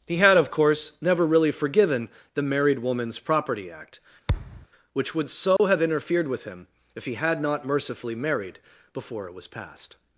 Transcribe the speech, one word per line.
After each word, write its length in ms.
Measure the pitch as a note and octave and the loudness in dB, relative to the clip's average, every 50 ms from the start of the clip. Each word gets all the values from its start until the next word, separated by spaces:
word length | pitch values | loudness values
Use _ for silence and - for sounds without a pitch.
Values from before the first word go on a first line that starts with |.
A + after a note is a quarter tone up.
| _ | _
He 120 | - E3+ | -4 0
had, 200 | E3 G3 G3 F#3+ | 4 6 8 8
of 140 | F3 D3 - | 6 4 4
course, 420 | - D#3 D3+ D3+ D3+ D3 - - - _ | 0 2 2 4 4 2 0 -2 -4 _
never 240 | - F3+ F#3 E3+ F3 | 0 0 2 2 2
really 260 | D#3 D#3+ D#3+ D#3+ D3+ | 4 4 4 4 4
forgiven 580 | C#3 - D3+ C#3 - G#3 G#3 E3+ C#3 A#2+ A#2 - _ - _ _ _ | 0 -2 -4 2 4 4 4 4 2 -2 -4 -8 _ -20 _ _ _
the 80 | D3 | -4
Married 380 | C#3+ C#3 C#3 C#3+ C#3+ D3 C#3 B2 | -4 -2 0 2 2 2 2 2
Woman's 400 | A#2 B2+ B2+ A#2+ A#2+ A#2 A2+ - | -2 -4 -2 -2 -4 -6 -8 -8
Property 520 | _ - D#3 D#3 D3 - A#2+ G#2 F#2+ F2 | _ 0 0 0 0 -2 -6 -6 -8 -12
Act, 280 | E2 - D2+ _ - - _ _ _ _ _ - - - - - - - - _ _ _ _ _ _ | -16 -18 -20 _ -20 -20 _ _ _ _ _ -4 -4 -4 -4 -16 -18 -20 -20 _ _ _ _ _ _
which 200 | C3+ C3 - - | -4 -4 -2 -4
would 140 | D#3+ D3 C3 | -4 -2 0
so 360 | - - - F#3+ F#3 G3+ G#3+ | 0 0 4 4 4 4 4
have 160 | F#3+ G3 D#3 | 4 4 2
interfered 460 | E3 D#3+ D#3+ D3 - - F3 F3 E3 | 2 0 0 -4 -2 0 0 0 0
with 160 | C#3 B2+ A2+ - | -2 -4 -6 -6
him 240 | G#2+ F#2 F2+ F2+ _ _ _ _ _ _ | -12 -14 -14 -18 _ _ _ _ _ _
if 100 | A#2 - | -10 -8
he 100 | C3+ A#2 | -8 -6
had 260 | G#2 D3 E3 E3 D#3 | -2 -2 -2 0 0
not 240 | D3 D3 D3 C#3+ B2+ | -2 -2 -4 -4 -4
mercifully 500 | C3 C#3+ C#3+ - - A#2+ - - A#2 A2+ | -4 -2 -2 -2 -4 -6 -8 -8 -8 -6
married 440 | A2+ C3+ D#3 D3 A#2 G2 F#2 - - _ _ _ _ _ _ _ | -4 -4 -2 -2 -2 -4 -8 -14 -18 _ _ _ _ _ _ _
before 340 | C3 A#2+ - A#2+ G#2+ G2 | -12 -10 -8 -10 -10 -10
it 60 | F2+ F2+ | -10 -12
was 140 | F#2 - | -16 -16
passed. 480 | - - A#2 G2 D#2+ D2+ - - - - _ _ _ _ | -14 -14 -14 -14 -14 -16 -18 -18 -18 -20 _ _ _ _